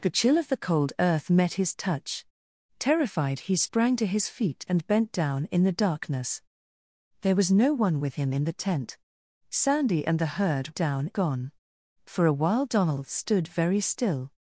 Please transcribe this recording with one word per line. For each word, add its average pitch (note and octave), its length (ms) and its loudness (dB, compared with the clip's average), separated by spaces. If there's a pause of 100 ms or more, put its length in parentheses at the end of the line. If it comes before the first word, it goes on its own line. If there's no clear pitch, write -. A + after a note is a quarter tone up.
The F#3 80 0
chill C4 280 2
of E4 120 0
the - 80 0
cold D3+ 420 0
earth F3 300 2
met F3 240 4
his F#3+ 200 -2
touch. - 520 -6 (540)
Terrified G3 640 0
he F#3+ 140 0
sprang A#3 420 0
to A#3 80 0
his G3+ 240 -2
feet - 380 -4
and F3 200 0
bent G#3+ 240 2
down C#3+ 400 -2
in F3+ 120 2
the F#3+ 80 4
darkness. D3+ 720 -2 (800)
There F#3+ 140 2
was F#3 160 2
no A#3 220 4
one G3 260 0
with C#3+ 160 -2
him C3+ 180 0
in C#3+ 120 0
the E3 80 -2
tent! D3+ 440 -4 (520)
Sandy C4+ 560 0
and E3 120 0
the D#3+ 80 0
herd D3+ 480 -2
down C#3+ 340 -2
gone! C#3 440 -4 (520)
For F3 220 0
a D3+ 60 4
while F3 320 0
Donald D#3+ 420 0
stood F#3 400 -2
very F3+ 340 0
still. D3+ 520 -4 (140)